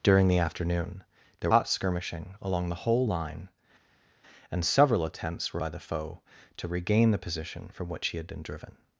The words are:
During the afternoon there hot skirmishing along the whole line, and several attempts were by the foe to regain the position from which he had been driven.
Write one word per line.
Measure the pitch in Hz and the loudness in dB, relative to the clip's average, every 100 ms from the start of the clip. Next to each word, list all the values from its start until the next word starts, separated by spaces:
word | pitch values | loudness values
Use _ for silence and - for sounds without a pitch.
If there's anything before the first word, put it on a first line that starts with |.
During | - 98 92 | 6 6 6
the | 90 | 4
afternoon | 82 - 85 87 85 92 - _ _ _ | 2 -2 -2 0 -2 -8 -16 _ _ _
there | 87 | 2
hot | 113 - | 2 2
skirmishing | - 95 87 - 85 85 95 | -2 0 -2 -4 -8 -10 -8
along | 98 90 87 | -4 -2 -2
the | 87 | -2
whole | 117 120 123 | 0 2 2
line, | 85 78 82 90 _ _ _ _ _ _ _ - - _ | -2 -4 -8 -14 _ _ _ _ _ _ _ -20 -20 _
and | 90 | -2
several | 87 - 143 104 | 0 4 6 4
attempts | 80 - 82 85 - | 0 -4 -6 -6 -6
were | 87 | -4
by | 78 | -6
the | 78 | -8
foe | - 78 78 85 _ - - - | -6 -6 -6 -10 _ -20 -20 -10
to | 87 | -4
regain | 90 87 107 113 | -4 2 4 4
the | 104 | 2
position | - 82 80 - 90 | -2 -8 -8 -10 -14
from | - 87 | -10 -8
which | 85 - | -4 -4
he | 82 | -6
had | 82 | -8
been | 82 | -10
driven. | 80 78 - - _ | -8 -10 -12 -18 _